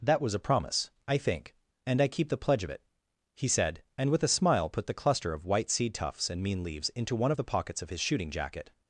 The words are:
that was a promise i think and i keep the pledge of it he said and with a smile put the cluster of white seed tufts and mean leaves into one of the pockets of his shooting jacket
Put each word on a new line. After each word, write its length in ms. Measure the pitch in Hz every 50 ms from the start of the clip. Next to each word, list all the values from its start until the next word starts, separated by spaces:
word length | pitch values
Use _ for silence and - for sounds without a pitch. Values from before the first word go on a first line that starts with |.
| 117
that 160 | 123 156 143
was 140 | 127 113 98
a 60 | 101
promise 500 | - - 139 117 76 - - - - - _ _ _
i 120 | - 139 143
think 340 | - - 90 73 - - _ _ _ _ _ _ _
and 160 | 131 127 127
i 60 | 143
keep 220 | 135 - - 160 151
the 80 | 143
pledge 260 | 127 - - 143 117 92
of 80 | 71
it 120 | 67 - _ _ _ _ _ _ _ _ _ _ _
he 120 | - -
said 340 | 120 - - 90 78 82 - _ _ _
and 120 | - 135 139
with 140 | 151 160 -
a 40 |
smile 420 | 143 - - 185 175 147 98 82 80
put 160 | - 117 -
the 80 | - 110
cluster 400 | - - 143 131 - - 85 80
of 100 | 76 82
white 260 | 90 98 104 113 -
seed 240 | - - 120 113 101
tufts 360 | - 90 71 - - - -
and 120 | 87 87
mean 220 | 95 98 98 92 87
leaves 240 | 87 78 76 76 - _
into 180 | 123 117 - 127
one 180 | 110 117 139
of 100 | 156
the 80 | - -
pockets 360 | - - 92 82 - - -
of 60 | 85
his 140 | 80 92 82
shooting 280 | - - 151 117 90 76
jacket 420 | 73 76 73 69 - 82 - - _ _ _